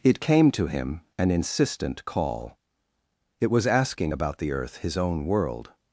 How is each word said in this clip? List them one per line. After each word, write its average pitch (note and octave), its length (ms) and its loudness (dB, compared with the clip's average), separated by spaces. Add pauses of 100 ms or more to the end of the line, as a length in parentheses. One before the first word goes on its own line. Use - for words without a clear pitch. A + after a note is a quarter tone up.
It B2+ 160 6
came D#3 340 6
to F#2+ 140 0
him, C#2 340 -6 (160)
an F#2 120 2
insistent F2 760 -2
call. A#1+ 520 -6 (840)
It A2 120 0
was A2 160 2
asking G#2+ 460 0
about C#2+ 280 -4
the D2+ 140 -2
earth C2 240 -6
his F2 200 -6
own E2+ 300 -2
world. C#2+ 440 -2 (220)